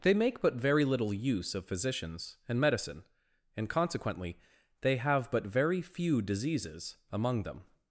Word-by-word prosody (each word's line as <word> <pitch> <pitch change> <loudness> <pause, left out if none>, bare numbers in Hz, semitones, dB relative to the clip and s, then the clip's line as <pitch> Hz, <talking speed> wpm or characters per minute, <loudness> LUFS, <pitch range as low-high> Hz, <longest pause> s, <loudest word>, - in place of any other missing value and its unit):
They 190 - +7
make 235 +4 +2
but - - +4
very 140 +4 +4
little 120 -6 +1
use 100 -5 -1
of 95 -2 -6
physicians 90 -5 -4
and 120 +1 0
medicine 130 -7 +2 0.5
and 110 0 -4
consequently 105 - -2 0.4
they 130 0 +3
have 135 -1 +2
but 115 -3 0
very 155 - +2
few 175 - 0
diseases 100 - -3
among 115 +1 0
them. - - -11
125 Hz, 150 wpm, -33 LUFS, 100-150 Hz, 0.5 s, They